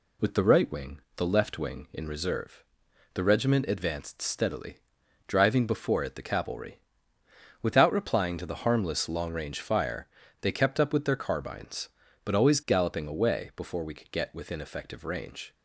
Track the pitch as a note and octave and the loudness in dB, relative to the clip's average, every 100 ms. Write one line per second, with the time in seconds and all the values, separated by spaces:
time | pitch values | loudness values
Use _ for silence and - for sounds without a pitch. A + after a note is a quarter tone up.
0 | _ _ G2+ - G2 D3+ - D2 C2+ D2 | _ _ 0 2 6 6 4 -6 -10 -14
1 | _ - F2+ G#2 - - C#2+ - - - | _ -4 2 2 2 -4 -6 -6 -10 -8
2 | D#2 D2+ F2 C2+ - - _ _ _ _ | -6 -4 -2 -4 -6 -18 _ _ _ _
3 | _ - F#2 A2 C3 C3+ - G2+ F2 D2 | _ 0 4 4 4 2 0 -2 -2 -4
4 | - - - - G#2 D2+ - - _ _ | -10 -8 -8 -2 -2 -2 -10 -16 _ _
5 | _ _ - F#2+ G2+ B2 A2+ A2+ - F#2+ | _ _ -2 4 6 4 0 -2 0 0
6 | C#2 - - G2 - A#1 - - _ _ | 0 -8 -4 -2 -2 -8 -10 -14 _ _
7 | _ _ _ - - _ A2+ C3 E3 G3 | _ _ _ -20 -20 _ 2 6 6 4
8 | - G#2+ F2+ F2 E2+ D#2 A#2 A#2 F2+ D2+ | 0 0 0 -2 -6 -2 2 2 0 -2
9 | - E2 E2+ E2 D2+ D2 - G#2+ C2+ A1+ | -2 -2 -2 -4 -6 -8 0 0 0 -6
10 | - _ - _ G2+ - C3+ - D3 D3 | -12 _ -20 _ -4 0 0 2 0 0
11 | D3 C3+ - D#2+ C#2+ - - - - _ | 0 -2 -2 -2 -4 -12 -12 -12 -12 _
12 | _ _ - G2+ C3 D3 - F#2+ F2 E2+ | _ _ -2 4 4 4 2 2 2 -2
13 | D2+ D#2 A2+ B1 - - E2+ F2 D#2+ E2 | -6 0 0 0 -4 -10 -6 -4 -4 -10
14 | - E2+ E2+ E2+ - E2 C#2+ E2 - C#2+ | -6 -4 -4 -6 -8 -8 -6 -10 -10 -10
15 | D2+ F2 G#1 - - _ | -6 -6 -8 -12 -16 _